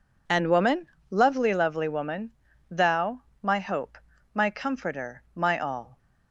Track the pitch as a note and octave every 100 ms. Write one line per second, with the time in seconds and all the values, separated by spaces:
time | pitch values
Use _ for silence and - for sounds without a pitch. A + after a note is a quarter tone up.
0 | _ _ _ F3 E3 F3 G#3+ E4 E4 _
1 | _ F#3+ B3+ C4 A#3 F#3 E3 D#3 D#3 D3+
2 | D3 F3 A3+ _ _ _ _ E3+ F3 E3
3 | F#3 B3 _ _ G3+ G3 F#3+ E3 - -
4 | _ _ _ G#3+ G#3 G#3 C#4 C4 F3 C#3+
5 | B2 B2 _ - E3+ E3+ C#3+ B2+ A#2 -
6 | _ _ _